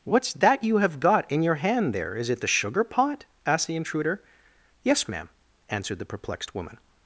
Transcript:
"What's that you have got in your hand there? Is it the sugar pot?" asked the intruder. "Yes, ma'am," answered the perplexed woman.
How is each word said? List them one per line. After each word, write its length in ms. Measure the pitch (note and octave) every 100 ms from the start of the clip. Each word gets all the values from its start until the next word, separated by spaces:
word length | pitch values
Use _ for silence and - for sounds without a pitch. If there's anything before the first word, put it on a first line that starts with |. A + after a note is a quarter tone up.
"What's 300 | - A#3+ -
that 300 | - G3+ C4+
you 140 | A3 G#3+
have 220 | G3 C#3+
got 320 | E3 G#3 -
in 120 | D3
your 120 | E3
hand 380 | D#3 F#3 B3 E3+
there? 220 | G2 E2
Is 140 | G2+ A#2+
it 140 | A#2+
the 60 | G2+
sugar 360 | - G2+ D3
pot?" 420 | A3+ - C#4+ C#4+ - _
asked 220 | - D#3 -
the 80 |
intruder. 480 | E3 D#3+ D#3 D3+ - _ _ _ _ _ _
"Yes, 240 | A#3+ C#4+ -
ma'am," 220 | E2+ D#2+ _ _ _ _
answered 300 | G#2 - G2
the 60 |
perplexed 480 | - G#2 - F2 -
woman. 260 | F#2+ E2 - _ _